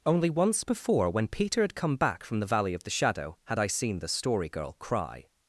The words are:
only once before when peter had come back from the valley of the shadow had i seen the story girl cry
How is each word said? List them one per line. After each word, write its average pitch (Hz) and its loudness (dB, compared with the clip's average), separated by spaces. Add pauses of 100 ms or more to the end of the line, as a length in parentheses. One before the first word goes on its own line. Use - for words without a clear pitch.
only 170 4
once 185 2
before 147 2
when 107 2
peter 208 -2
had 208 0
come 151 0
back 127 0
from 113 -2
the 104 -2
valley 101 2
of 87 -8
the - -10
shadow 90 -2
had 113 -2
i 104 2
seen 101 -2
the 80 -6
story 104 -2
girl 73 -6
cry 65 -4 (220)